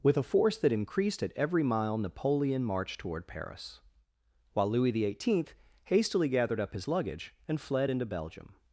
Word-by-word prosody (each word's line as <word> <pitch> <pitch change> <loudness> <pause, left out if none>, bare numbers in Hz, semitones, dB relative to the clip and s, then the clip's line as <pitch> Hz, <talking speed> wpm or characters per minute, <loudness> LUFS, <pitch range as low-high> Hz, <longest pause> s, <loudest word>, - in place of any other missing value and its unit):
With 145 +1 +6
a 140 - +3
force 215 - +3
that 220 - +4
increased 195 - -1
at - - -2
every 160 +4 +2
mile 110 -5 +1
Napoleon 135 +7 0
marched 95 -4 -3
toward 85 -1 -7
Paris, - - -11 0.7
while 100 - +2
Louis 120 +4 +3
the 110 -3 +1
Eighteenth 165 - 0 0.3
hastily 195 -4 +3
gathered 120 -4 +1
up 100 -2 -3
his 100 -4 -7
luggage - - -3
and 155 -2 -2
fled 135 -1 0
into 130 -1 -1
Belgium. 85 -7 -9
130 Hz, 170 wpm, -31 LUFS, 105-150 Hz, 0.7 s, With